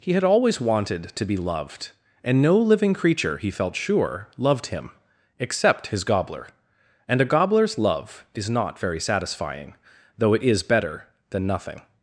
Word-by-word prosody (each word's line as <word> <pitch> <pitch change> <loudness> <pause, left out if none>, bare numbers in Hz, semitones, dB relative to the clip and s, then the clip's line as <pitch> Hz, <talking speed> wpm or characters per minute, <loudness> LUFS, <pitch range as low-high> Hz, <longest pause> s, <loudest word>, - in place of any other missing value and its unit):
He 185 - -2
had 190 +1 +2
always 215 +2 +4
wanted 105 -7 -2
to - - -3
be 105 -1 -2
loved. 90 -1 -6 0.3
And 130 +2 +2
no 165 +7 +6
living 215 -3 +4
creature, 170 -3 +1
he 105 - -4
felt 95 -2 -4
sure, - - -1
loved 135 0 +1
him, - - -9 0.5
except - - +1
his - - -3
gobbler - - -2 0.6
and 125 +1 +2
a 135 - +5
gobbler's 210 - +3
love - - -2
is 110 +1 -5
not 120 0 -2
very 85 -4 -4
satisfying, 70 -2 -4 0.5
though 110 -1 +4
it 110 - -2
is 115 -7 +3
better - - -1 0.2
than 95 -1 -3
nothing. 95 -2 -5
125 Hz, 165 wpm, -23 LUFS, -, 0.6 s, no